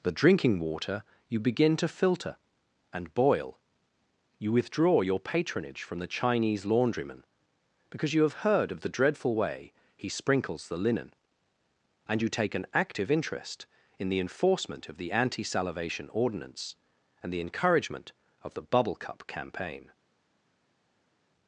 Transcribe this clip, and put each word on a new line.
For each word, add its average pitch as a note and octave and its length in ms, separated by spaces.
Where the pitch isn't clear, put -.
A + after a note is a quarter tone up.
The F2+ 80
drinking C3+ 480
water E2 440
you A#2 100
begin D3 380
to E3+ 100
filter F3+ 500
and F2 220
boil, G2+ 460
you G#2+ 120
withdraw B2 500
your F#2+ 180
patronage D#2+ 640
from F2 160
the F2 140
Chinese A2 520
laundryman G2+ 580
because D#3 240
you D#3 80
have D3+ 180
heard D3 300
of F2 100
the F#2+ 80
dreadful C3 460
way D#2 400
he G2+ 100
sprinkles A2 600
the E2+ 80
linen, F#2 360
and G#2+ 160
you A2+ 60
take G#2+ 260
an F#2+ 200
active A#2+ 360
interest - 560
in F#2+ 100
the F#2+ 120
enforcement F#2 680
of D2+ 100
the F2 140
anti A#2 300
salivation E2+ 680
ordinance G2+ 640
and F2+ 100
the F2 60
encouragement B2+ 720
of - 100
the - 80
bubble A2 340
cup - 300
campaign. C#2 640